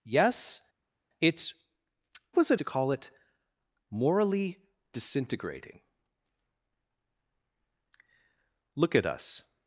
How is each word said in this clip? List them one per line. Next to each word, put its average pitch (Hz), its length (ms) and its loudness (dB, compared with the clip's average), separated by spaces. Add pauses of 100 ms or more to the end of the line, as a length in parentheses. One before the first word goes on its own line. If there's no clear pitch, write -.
Yes, 156 580 2 (600)
it's, 165 320 2 (840)
was 339 140 2
it 247 100 4
to 147 60 -6
call 135 280 -2
it? 131 200 -6 (800)
'morally 190 720 0 (300)
disintegrating/ - 880 -6 (3000)
Look 160 200 2
at 110 100 6
us. - 420 -6 (180)